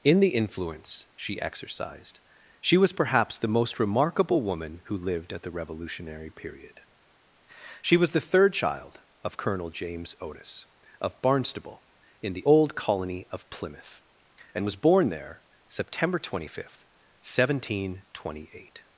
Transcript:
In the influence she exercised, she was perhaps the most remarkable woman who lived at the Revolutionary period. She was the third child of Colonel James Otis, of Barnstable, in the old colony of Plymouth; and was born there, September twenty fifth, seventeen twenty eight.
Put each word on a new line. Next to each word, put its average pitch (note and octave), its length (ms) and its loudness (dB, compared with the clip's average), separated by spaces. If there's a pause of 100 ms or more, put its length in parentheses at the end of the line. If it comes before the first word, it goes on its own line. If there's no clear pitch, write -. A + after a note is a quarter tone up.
In E3 160 8
the G3 100 6
influence F#2+ 760 -4 (100)
she - 240 -8
exercised, - 800 -10 (380)
she - 160 4
was F#3 160 6
perhaps B2 460 2
the - 100 -2
most A#2 320 2
remarkable D3 640 2
woman E2+ 440 -4
who G#2+ 100 -4
lived F2 380 -4
at F2 100 -10
the F2 80 -8
Revolutionary D#2+ 800 -10
period. - 500 -16 (1000)
She - 160 6
was E3+ 160 2
the D#3 80 2
third F#3+ 320 4
child C#2+ 480 -4 (240)
of F2 100 -6
Colonel F2+ 360 -4
James E2+ 500 -8
Otis, - 460 -10 (340)
of - 200 -6
Barnstable, - 640 -2 (380)
in F#2+ 120 -6
the F2 120 -8
old D3+ 320 6
colony F#2 560 -2
of - 180 -10
Plymouth; - 540 -12 (500)
and G2+ 140 -2
was G2+ 100 -2
born E3+ 360 4
there, D#2 340 -10 (240)
September - 500 -4
twenty E2 340 -6
fifth, - 340 -14 (360)
seventeen G#2+ 800 0 (120)
twenty D#2 340 -10
eight. - 360 -20 (140)